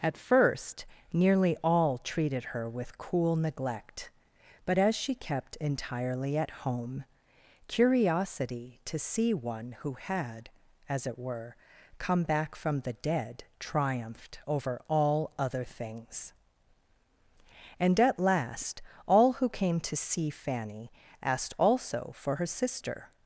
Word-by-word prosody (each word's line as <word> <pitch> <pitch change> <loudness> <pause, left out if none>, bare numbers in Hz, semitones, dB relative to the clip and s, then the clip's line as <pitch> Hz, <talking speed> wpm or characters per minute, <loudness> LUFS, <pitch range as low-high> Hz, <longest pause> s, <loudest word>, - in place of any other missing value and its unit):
At 160 -2 0
first 255 +1 +4 0.3
nearly 185 -1 +5
all 165 -6 +4
treated 150 -7 -1
her 115 -1 -5
with 125 +1 -9
cool 170 -2 +1
neglect, 130 -8 -4 0.6
but 185 0 +1
as 205 +4 +5
she 255 +5 -1
kept 140 - -6
entirely 135 -1 -2
at 160 - -1
home, 130 +1 -5 0.6
curiosity 170 - +2
to 160 - -4
see 225 +9 +1
one 120 - -6
who 145 -3 -5
had, 125 -7 -5 0.4
as 135 -2 -2
it 125 -2 -6
were, 120 -2 -7 0.4
come 180 -1 +2
back 155 -1 0
from 150 -3 -1
the 125 -2 -5
dead 155 +8 -3 0.2
triumphed 130 -7 -3
over 135 -4 -2
all 150 0 +2
other 130 -2 -2
things; 115 -1 -10 1.5
and 180 +3 +4
at 245 -5 +6
last 185 -10 +1 0.2
all 225 +8 +8
who 255 -1 +1
came 175 -6 0
to 150 - -3
see 155 +1 -1
Fanny 115 -5 -7 0.3
asked 130 0 -1
also 200 - +2
for 140 0 -3
her 175 +4 -2
sister. 255 +9 -4
150 Hz, 125 wpm, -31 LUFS, 125-180 Hz, 1.5 s, all